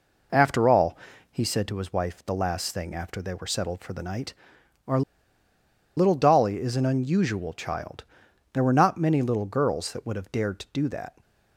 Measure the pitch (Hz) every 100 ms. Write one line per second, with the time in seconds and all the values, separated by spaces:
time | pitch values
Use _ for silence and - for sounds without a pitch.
0 | _ _ _ 135 139 - 117 113 82 -
1 | - - _ - 113 113 101 98 92 95
2 | 90 - - 95 92 85 - 98 85 82
3 | 73 - 92 90 - - 85 90 - 90
4 | 87 101 135 - - _ _ _ - 131
5 | 139 _ _ _ _ _ _ _ _ -
6 | 185 151 143 156 107 101 123 123 131 131
7 | 127 190 160 101 87 - - 80 - -
8 | - _ _ _ _ 135 131 131 185 -
9 | 160 151 123 113 101 123 139 78 - 127
10 | 120 101 95 117 107 95 - 139 143 95
11 | - _ _ _ _